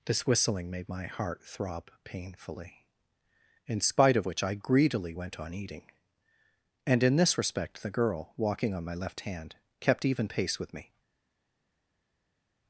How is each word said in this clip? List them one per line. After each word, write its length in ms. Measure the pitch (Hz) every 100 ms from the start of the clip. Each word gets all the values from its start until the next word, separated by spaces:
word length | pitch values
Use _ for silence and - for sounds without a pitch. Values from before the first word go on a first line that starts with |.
This 200 | - -
whistling 460 | - 120 - 95 87
made 180 | 90 92
my 160 | 92
heart 380 | 92 - 98 82
throb 480 | - - 98 85 - _
painfully, 840 | - 98 90 87 - 82 85 - _ _ _ _ _ _ _ _ -
in 140 | 107
spite 360 | - - 135 117
of 100 |
which 180 | 92 82
I 120 | 98
greedily 580 | 104 - 131 151 110 87
went 280 | 85 90 -
on 160 | 80
eating, 360 | 90 98 78 - _ _ _ _ _ _ _ _ _
and 180 | - 123
in 140 | 127 143
this 200 | 175 -
respect 440 | - - 82 -
the 100 | 104
girl, 420 | 104 117 82 78 -
walking 380 | 110 101 117
on 100 | 92
my 100 | 82
left 260 | 87 92 -
hand, 340 | - 85 78 - _ _
kept 240 | - 127
even 240 | 139 131 107
pace 300 | - 92 -
with 140 | -
me. 200 | 76 - _ _ _ _ _ _ _ _ _ _ _ _ _ _ _ _ _